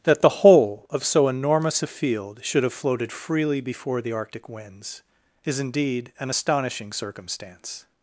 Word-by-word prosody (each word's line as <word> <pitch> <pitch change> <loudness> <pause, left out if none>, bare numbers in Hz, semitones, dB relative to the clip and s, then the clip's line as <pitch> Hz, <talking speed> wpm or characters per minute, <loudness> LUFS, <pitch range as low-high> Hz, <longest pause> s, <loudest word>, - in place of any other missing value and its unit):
That 155 -3 +3
the - - +5
whole 105 - +7
of 145 -1 -4
so 140 - +4
enormous 155 +4 0
a - - -3
field 110 -9 -5
should 140 0 0
have 125 - -1
floated 125 -5 -3
freely 155 -3 -2
before 125 0 -6
the 115 -1 -6
arctic 110 +1 -9
winds 105 -2 -13 0.4
is 140 -3 -2
indeed 130 -2 -3
an 135 -1 -6
astonishing 130 -6 -2
circumstance. 90 -2 -9
130 Hz, 155 wpm, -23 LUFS, 110-145 Hz, 0.4 s, whole